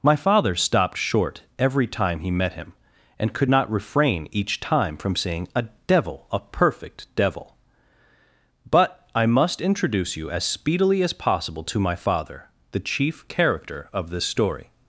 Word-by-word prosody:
My 150 +2 +7
father 195 - +3
stopped 85 - +2
short - - 0 0.2
every 135 0 +3
time 95 -8 -2
he 90 +2 -4
met 90 0 0
him, 80 - -13 0.5
and 110 - -1
could 135 -2 +1
not 135 -4 +4
refrain 110 - +1
each 100 0 -2
time 75 - 0
from 95 +3 -3
saying, 85 -1 -2
'A 120 -1 +1 0.2
devil, - - +2
a - - 0
perfect - - -2
devil!' - - -1 1.1
But - - +3
I 115 -1 +3
must 130 +9 +3
introduce 110 - 0
you 80 0 -8
as - - -2
speedily 190 +4 +2
as 175 - +2
possible 80 0 -2
to 110 - -2
my 90 -3 0
father, 85 - -3 0.2
the - - -2
chief 150 +3 -2
character - - -1
of 90 -4 -5
this 90 0 -2
story. - - -1
110 Hz, 160 wpm, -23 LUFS, 90-145 Hz, 1.1 s, My